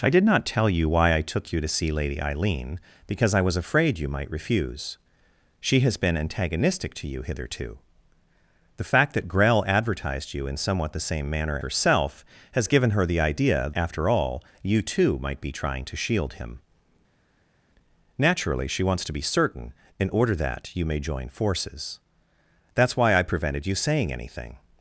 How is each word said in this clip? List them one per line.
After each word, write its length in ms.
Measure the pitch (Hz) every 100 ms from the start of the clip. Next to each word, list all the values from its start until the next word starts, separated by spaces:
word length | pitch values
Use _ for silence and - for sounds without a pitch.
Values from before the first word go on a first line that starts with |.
"I 60 | 139
did 140 | 170
not 220 | 214 202
tell 240 | - - 110
you 200 | 85 80
why 260 | 82 85
I 60 | 80
took 320 | 78 - -
you 80 | 82
to 60 | 76
see 240 | - 80
Lady 300 | 76 71 73
Eileen, 580 | 73 71 101 73 64 87 - - -
because 260 | 104 110
I 80 | 101
was 160 | 92 87
afraid 420 | - 151 165 87
you 80 | 71
might 240 | 69 73
refuse. 680 | 78 - 113 65 62 - - _ _ _ _ _ _
She 220 | - 131
has 160 | 131 -
been 200 | 92 80
antagonistic 760 | 80 - 87 - 151 - -
to 120 | - 73
you 140 | 65
hitherto. 560 | 69 67 64 - 58 53 _ _ _ _ _ _ _ _ _ -
The 60 |
fact 300 | - 131 147
that 140 | - 87
Grell 360 | 92 107 113 98
advertised 680 | 98 113 87 73 67 -
you 140 | 71 67
in 100 | 69
somewhat 360 | - 95 76
the 60 | 78
same 300 | - 80 71
manner 300 | 78 78 71
herself 680 | 67 - 170 110 71 - - - -
has 140 | 131 107
given 240 | 143 123
her 140 | 104
the 160 | 87 85
idea 480 | 78 76 139 73 69
after 340 | 80 85 - 82
all, 320 | 117 65 64 - _
you 180 | 95 110
too 380 | - - 170 69
might 220 | 69 69
be 100 | 71
trying 320 | - 73 65
to 120 | - -
shield 380 | - 110 71
him. 260 | - 58 58 _ _ _ _ _ _ _ _ _ _ _ _ _ _ _ -
Naturally, 500 | 151 180 - 65 67
she 160 | -
wants 200 | 95 92
to 80 | -
be 80 | 73
certain, 520 | - - 156 - 60 - _ _
in 100 | 92
order 260 | 95 120
that 360 | 85 69 58 -
you 120 | 90
may 140 | 80 76
join 300 | 76 67 64
forces. 680 | - 107 90 - 71 - - _ _ _ _ _ _ _
That's 240 | - 123 -
why 160 | 117
I 100 | 92
prevented 440 | 90 82 78 71 71
you 80 |
saying 360 | 95 - 151 87
anything. 460 | 62 57 - 60 60 _ _